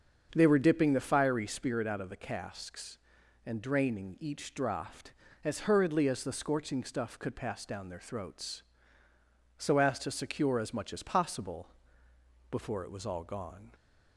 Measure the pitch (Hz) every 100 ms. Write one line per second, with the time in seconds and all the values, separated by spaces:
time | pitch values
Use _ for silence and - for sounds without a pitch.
0 | _ _ _ 156 165 147 156 160 156 131
1 | - 147 135 123 104 - 131 117 110 101
2 | 95 101 - 107 95 - - - - -
3 | _ _ _ _ - 113 127 139 135 107
4 | 95 87 156 143 - - 123 90 82 -
5 | - _ - - 156 143 - 208 180 151
6 | 139 127 139 - - 151 - 135 - 147
7 | 117 - 139 - 120 101 - 104 92 87
8 | - 120 90 - - - _ _ _ _
9 | _ _ _ _ _ _ - 143 139 131
10 | 143 - 131 - 143 120 110 117 95 87
11 | - 185 170 - 95 85 - - _ -
12 | - _ _ _ _ 127 - 104 87 98
13 | 104 87 85 101 85 92 110 - _ _
14 | _